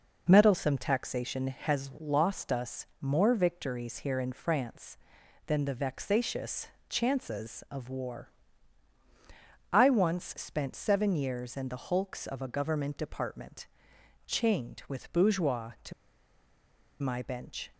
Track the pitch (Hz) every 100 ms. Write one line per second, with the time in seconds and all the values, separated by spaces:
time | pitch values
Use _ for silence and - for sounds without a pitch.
0 | _ _ - 190 214 185 151 139 - 131
1 | - 123 123 135 131 131 - 143 135 131
2 | 151 143 180 185 - 120 123 - - _
3 | 135 147 214 233 175 - 139 123 120 -
4 | 143 131 127 - - 156 120 - - -
5 | - - - - - 151 139 127 135 -
6 | - 214 240 117 107 - - - _ -
7 | 240 277 - 104 110 - - 143 123 131
8 | 127 120 - _ _ _ - _ _ _
9 | _ _ - - - - _ 185 269 240
10 | 170 175 - - - - 135 - - 202
11 | 208 170 135 123 123 - 131 123 - 180
12 | 196 - - 127 131 143 143 151 143 147
13 | 151 - 123 - 123 - - _ - -
14 | - _ - - 226 185 120 117 - 135
15 | - 170 208 190 156 123 113 - - -
16 | _ _ _ _ _ _ _ _ _ _
17 | 139 123 123 123 135 - -